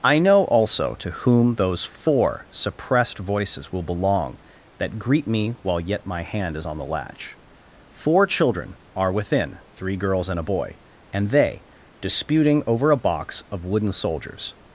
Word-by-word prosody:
I 145 - +6
know 195 +3 +6
also 110 -2 +2
to - - -7
whom 120 -1 +3
those 95 -4 +1
four - - 0
suppressed 125 -2 0
voices 100 -6 -2
will 90 -1 -4
belong 90 -4 -1 0.4
that 110 - -5
greet 135 +7 0
me 110 +1 -1
while 90 -3 -1
yet 100 +5 -5
my 90 -3 -5
hand 90 -4 -5
is 80 +2 -7
on 75 -2 -7
the - - -8
latch. - - -7 0.5
Four 180 +6 +3
children - - 0 0.2
are 95 0 0
within 105 0 -2
three 95 +1 -6
girls 95 -1 -1
and 90 - -3
a 85 - -5
boy 80 - -4 0.4
and 100 +1 -2
they - - +2 0.4
disputing 150 -1 +4
over 115 +6 +2
a 150 - +6
box - - -1
of 95 -4 -8
wooden 105 +2 -1
soldiers. - - -1
100 Hz, 165 wpm, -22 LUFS, 90-120 Hz, 0.5 s, I